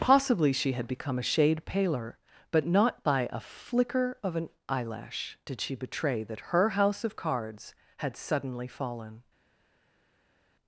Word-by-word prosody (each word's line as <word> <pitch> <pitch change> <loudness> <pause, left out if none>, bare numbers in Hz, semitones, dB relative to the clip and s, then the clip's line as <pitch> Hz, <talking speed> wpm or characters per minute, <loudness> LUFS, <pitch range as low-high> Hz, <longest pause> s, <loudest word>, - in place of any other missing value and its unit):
Possibly 255 - +6
she 135 +1 +1
had 120 -2 -4
become 130 0 -3
a 125 - -2
shade 155 0 +4
paler, 155 -13 -1 0.3
but 160 -2 +3
not 200 +8 +4
by 135 -5 +2
a - - -5
flicker 250 +1 -1
of 185 -4 -2
an 165 -1 -2 0.2
eyelash 120 -4 -4
did - - -7
she 135 - -2
betray 130 -1 -2
that 110 0 -10
her 180 +5 +5
house 200 +1 +2
of 225 -2 -2
cards 115 - -4 0.2
had - - -4
suddenly 125 -2 -3
fallen. 120 -3 -8
145 Hz, 145 wpm, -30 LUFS, 125-195 Hz, 0.3 s, Possibly